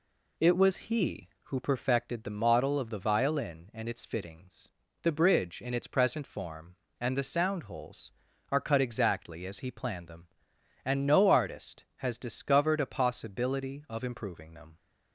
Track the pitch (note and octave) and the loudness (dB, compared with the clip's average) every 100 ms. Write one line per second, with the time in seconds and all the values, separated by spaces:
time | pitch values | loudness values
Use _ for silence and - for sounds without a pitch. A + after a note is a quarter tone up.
0 | _ _ _ _ E3 F3+ F#3+ F#3+ - A3+ | _ _ _ _ 2 6 4 2 -2 0
1 | C#3 E2 - _ - C3 - C3 - A#2+ | 0 -2 -14 _ -6 -4 -2 -2 2 0
2 | - A#2+ A2 G#2 A#2 A#2+ C3+ C#3+ A2+ G#2 | 0 -6 -6 0 4 4 4 -2 -2 -4
3 | G#2 G#2+ C#3 D#3 G2+ D#2+ F2 A2 A2+ A#2 | 0 2 2 0 -4 -10 -14 -8 -6 -6
4 | - A#2 E2+ D#2+ F2+ - - _ _ _ | -4 -6 -6 -16 -20 -20 -20 _ _ _
5 | E3+ D3 F3 E3 F2+ - A#2 A#2+ - C3+ | -2 2 2 2 0 -8 -4 -6 -2 2
6 | B2+ D#3 C#3 - F2 D#2 F2 F2+ _ _ | 2 0 -6 -6 -6 -8 -14 -20 _ _
7 | B2 C3 C3+ E3+ F#3 G3 A2 E2 D2+ - | -2 0 0 0 0 -2 -6 -10 -8 -8
8 | - _ _ _ _ C#3 - C#3+ C3 A2+ | -10 _ _ _ _ -2 2 2 2 2
9 | A2+ G2 - E2 F2+ G2+ B2+ - B2+ F#2 | 2 2 -4 -8 -4 -4 -4 -6 -6 -6
10 | E2 E2 F2 _ _ _ _ _ C3 C#3 | -10 -16 -18 _ _ _ _ _ -2 0
11 | C#3 D#3+ G3+ C#3 F#2+ D2 - - _ _ | 4 6 8 6 4 -6 -10 -12 _ _
12 | B2+ A2+ A#2+ - - C#3+ D3+ D#3 C#3 - | -4 -2 -4 -4 4 4 4 0 -2 0
13 | B2+ - A2 F#2+ B2+ C3+ C3+ C#3 - A2+ | 0 0 -6 -2 -2 -2 -4 -10 -8 -6
14 | B2+ A#2+ G#2 D#2+ D#2+ D#2+ D#2+ D#2+ _ _ | -4 -4 -6 -8 -14 -16 -16 -20 _ _
15 | _ | _